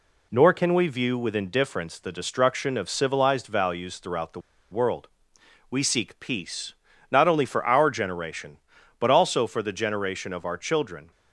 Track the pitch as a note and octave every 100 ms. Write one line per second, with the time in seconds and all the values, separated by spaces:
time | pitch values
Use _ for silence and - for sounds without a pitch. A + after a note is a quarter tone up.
0 | _ _ _ A#2 E3+ F3 F3 F3 F3+ B2
1 | B2 B2 A#2 G#2 F#2+ B2 C3+ F#2 E2+ -
2 | F#2+ F2 - - B2+ - C#3+ B2 - -
3 | C#3 C3+ C3 C3+ - G#2 F#2 F2 F2+ -
4 | F#2 E2+ E2 F2 - _ _ G2+ B2 D#2
5 | - _ _ _ _ _ _ B2+ C3+ B2
6 | F#2+ - - A2+ D#2+ - - _ _ _
7 | _ C3 E3 D#3 C3 A#2+ - C3 D3+ A2+
8 | G2 F2 E2 - D2 D2 _ - _ _
9 | A#2 D3 F3+ C#3 A2+ A#2+ G#2 F#2+ A2 G#2
10 | F#2+ F#2+ G2+ F2+ F2 F2 - D#3+ C#3 D#2+
11 | D#2 _ _